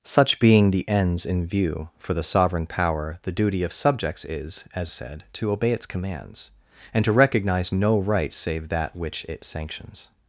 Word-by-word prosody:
Such 140 -1 +4
being 110 -4 +8
the 95 -1 -1
ends 90 -4 +1
in 90 -1 -1
view 85 -4 -2
for - - -4
the - - -3
sovereign 90 -3 +2
power, 80 -2 -2
the 95 - -4
duty 95 0 0
of 85 - -3
subjects 140 +2 0
is, 80 +6 -6
as 90 -2 -4
said, 75 +1 -5
to 105 -2 -2
obey 115 +4 +1
its 115 - -3
commands, 90 -4 -7 0.4
and 110 -1 +2
to 110 - +3
recognize 100 -8 +3
no 105 +3 +3
right 105 0 0
save 80 -1 -3
that 80 0 -3
which 80 -3 -6
it - - -10
sanctions. 80 0 -7
90 Hz, 180 wpm, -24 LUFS, 85-105 Hz, 0.4 s, being